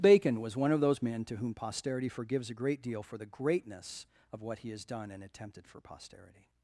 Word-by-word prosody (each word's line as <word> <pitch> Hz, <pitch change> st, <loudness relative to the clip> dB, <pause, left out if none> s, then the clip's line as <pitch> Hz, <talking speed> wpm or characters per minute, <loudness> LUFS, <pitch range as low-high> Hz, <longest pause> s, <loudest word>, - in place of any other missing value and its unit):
Bacon 200 Hz, -, +9 dB
was 115 Hz, +1 st, -6 dB
one 140 Hz, +2 st, +4 dB
of 155 Hz, -1 st, +5 dB
those 140 Hz, -3 st, +4 dB
men 115 Hz, -2 st, -1 dB
to 120 Hz, -, -7 dB
whom 115 Hz, +1 st, -3 dB
posterity 125 Hz, +4 st, -3 dB
forgives 120 Hz, +1 st, -3 dB
a 120 Hz, -, -8 dB
great 135 Hz, +4 st, -1 dB
deal 115 Hz, -4 st, -5 dB
for 115 Hz, -, -12 dB
the 110 Hz, -, -11 dB
greatness 120 Hz, -, -3 dB, 0.2 s
of 110 Hz, 0 st, -11 dB
what 110 Hz, -1 st, -7 dB
he 115 Hz, -, -10 dB
has 105 Hz, -3 st, -9 dB
done 110 Hz, -5 st, -8 dB
and 95 Hz, 0 st, -13 dB
attempted 105 Hz, +2 st, -15 dB
for -, -, -19 dB
posterity. -, -, -19 dB
115 Hz, 225 wpm, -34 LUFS, 110-130 Hz, 0.2 s, Bacon